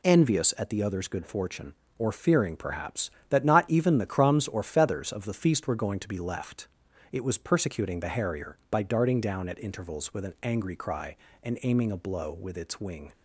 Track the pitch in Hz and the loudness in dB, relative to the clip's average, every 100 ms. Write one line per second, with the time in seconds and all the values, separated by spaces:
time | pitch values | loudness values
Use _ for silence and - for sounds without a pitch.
0 | 185 175 135 95 - - 101 107 104 95 | 8 8 8 4 2 0 -4 -2 0 -2
1 | - 95 87 104 92 - 71 - _ _ | -4 -6 -4 -4 -4 -6 -14 -16 _ _
2 | 110 - - 156 92 80 - - - - | -4 0 4 4 2 -4 -8 -8 -8 -8
3 | - - _ 143 139 160 - 160 170 143 | -10 -12 _ 2 8 6 6 2 4 2
4 | 98 - 139 147 - 110 - 156 156 76 | 2 4 6 4 2 -4 0 4 4 2
5 | - - 98 - 165 151 - 113 104 98 | -6 -8 -8 -2 0 0 -2 -2 -2 -4
6 | - 95 87 87 - - - _ _ _ | -6 -6 -6 -6 -10 -16 -20 _ _ _
7 | _ 131 123 - - 175 - - 95 87 | _ -4 -2 -4 0 0 0 -2 -4 -2
8 | 85 123 98 76 73 - _ 110 101 117 | -4 -2 -2 -4 -10 -16 _ -2 0 2
9 | 123 123 107 95 90 - 104 98 87 76 | 2 2 0 -4 -6 -6 -10 -10 -8 -8
10 | - 104 95 - 120 117 95 85 - 76 | -8 -8 -10 -8 -4 -2 -4 -8 -6 -6
11 | 76 - - _ 120 120 127 120 113 95 | -8 -14 -20 _ -8 -4 0 0 0 -4
12 | 98 92 76 78 95 90 82 - 101 80 | -6 -6 -6 -8 -10 -10 -10 -10 -10 -10
13 | 73 _ | -16 _